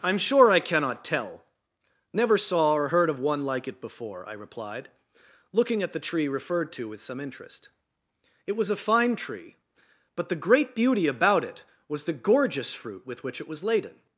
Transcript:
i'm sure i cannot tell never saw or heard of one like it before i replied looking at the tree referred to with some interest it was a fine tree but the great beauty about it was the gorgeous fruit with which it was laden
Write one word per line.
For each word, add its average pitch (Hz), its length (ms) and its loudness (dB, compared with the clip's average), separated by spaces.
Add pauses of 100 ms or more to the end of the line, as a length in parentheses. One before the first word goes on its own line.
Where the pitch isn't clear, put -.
i'm 185 140 0
sure 254 320 6
i 185 100 6
cannot 147 460 -2
tell 107 380 -4 (680)
never 220 260 4
saw 160 360 2
or 147 160 0
heard 170 220 4
of 139 100 -4
one 143 260 -2
like 131 220 -2
it - 140 -10
before 107 460 -12
i 107 60 -10
replied 107 560 -12 (640)
looking 220 320 2
at 170 100 -4
the 160 60 -6
tree 151 300 -2
referred 156 440 -4
to 117 160 -8
with 107 120 -10
some 131 180 -8
interest - 500 -12 (800)
it 196 60 -4
was 208 180 0
a 202 60 0
fine 233 380 2
tree - 420 -10 (580)
but 175 140 -4
the 180 60 -2
great 196 400 2
beauty 226 320 2
about 151 360 4
it - 220 -12 (220)
was 147 180 -6
the 165 80 -2
gorgeous 175 600 2
fruit 98 320 -12
with 123 180 -12
which 131 180 -8
it 147 80 -12
was 151 140 -10
laden 202 360 -2 (200)